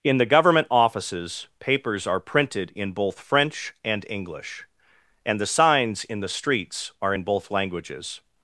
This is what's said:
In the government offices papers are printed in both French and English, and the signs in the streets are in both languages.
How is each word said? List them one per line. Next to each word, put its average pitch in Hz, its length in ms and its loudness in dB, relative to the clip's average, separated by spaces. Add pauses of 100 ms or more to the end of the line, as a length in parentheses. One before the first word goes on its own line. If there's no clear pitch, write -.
In 135 140 4
the 123 80 4
government 160 460 6
offices 101 760 0 (120)
papers 120 480 -2
are 92 120 0
printed 117 560 -2
in 101 160 -6
both 98 280 -4
French - 640 0
and 107 260 -4
English, 87 560 -10 (580)
and 107 160 -2
the 101 60 0
signs 135 600 2
in 104 160 -8
the 98 60 -6
streets - 640 -6 (120)
are 98 100 0
in 95 120 -2
both 101 280 -2
languages. 87 680 -6 (220)